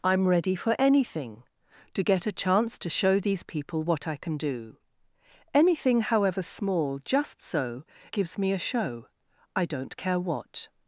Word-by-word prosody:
"I'm 185 0 +3
ready 180 +1 +3
for 225 +5 0
anything, 165 - +2 0.5
to 195 - 0
get 190 -2 +2
a 215 - 0
chance 200 +5 +1
to 175 - -4
show 190 +3 +4
these 195 -2 0
people 155 +1 -5
what 165 -1 -1
I 155 - -2
can 155 +1 -5
do. 125 -7 -5 0.8
Anything 290 -6 +5
however 200 -5 +2
small 170 -7 -1
just 275 - 0
so 130 -5 -2 0.3
gives 195 -5 -2
me 195 -1 +1
a 195 - 0
show 170 - -2 0.5
I 185 - +2
don't 140 -5 -6
care 185 -1 -1
what!" 175 -4 -5
185 Hz, 160 wpm, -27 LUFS, 155-200 Hz, 0.8 s, Anything